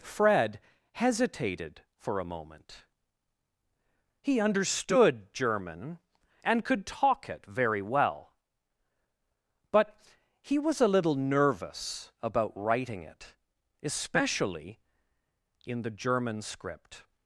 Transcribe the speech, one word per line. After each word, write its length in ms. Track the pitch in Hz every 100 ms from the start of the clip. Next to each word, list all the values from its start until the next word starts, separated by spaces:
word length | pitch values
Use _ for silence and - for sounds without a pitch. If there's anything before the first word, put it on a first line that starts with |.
Fred 580 | - - 214 185 110 107 _ _ _
hesitated 880 | - 240 220 247 - 113 85 80 - _
for 240 | _ - 98
a 60 |
moment. 600 | 87 85 78 78 - - _ _ _ _ _ _ _ _ _ _ _ _ _ _
He 200 | - 262
understood 920 | 208 196 185 - - 277 208 120 95
German 680 | - 123 107 87 80 127 170 _ _ _ _
and 220 | - 233
could 200 | - 254
talk 440 | - - 269 254 -
it 160 | 80
very 360 | - 101 120 104
well. 520 | 98 139 113 71 - _ _ _ _ _ _ _ _ _ _ _ _ _ _
But 260 | 208 208 _ _ _ _ _
he 180 | - 285
was 220 | 302 311
a 60 | 226
little 280 | 196 165
nervous 960 | 139 135 139 143 98 82 - - - - _
about 300 | 117 117 107
writing 480 | 98 107 120 127 101
it, 320 | 78 - - _ _ _ _ _
especially 960 | 147 - - - 277 - 113 82 82 113 _ _ _ _ _ _ _ _
in 180 | - 120
the 80 | 113
German 500 | 104 127 127 120 107
script. 640 | - - 92 80 _ - _ _